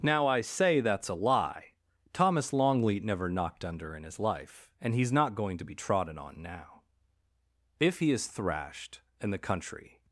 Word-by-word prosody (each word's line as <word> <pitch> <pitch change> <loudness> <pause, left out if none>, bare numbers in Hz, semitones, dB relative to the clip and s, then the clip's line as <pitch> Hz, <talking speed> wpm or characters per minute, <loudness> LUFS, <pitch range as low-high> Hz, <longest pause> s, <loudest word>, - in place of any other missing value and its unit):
Now, 150 0 +4
I 130 -3 +4
say 170 - +3
that's 105 -5 0
a - - -2
lie! - - 0 0.4
Thomas 180 -5 +3
Longleat 130 -7 +3
never 95 -4 -2
knocked 90 -2 -4
under 80 -3 -8
in 75 - -13
his 80 - -14
life, - - -4
and 115 -1 -1
he's 125 0 +2
not 145 -5 +3
going 100 -5 -4
to - - -10
be - - -13
trodden 90 -5 -1
on 75 0 -14
now. 85 -1 -14 1.0
If 175 +4 +3
he 160 -4 +3
is 120 - -1
thrashed, 80 -9 -6 0.2
and 105 - -3
the 95 - -3
country - - -7
105 Hz, 180 wpm, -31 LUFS, 85-140 Hz, 1.0 s, Now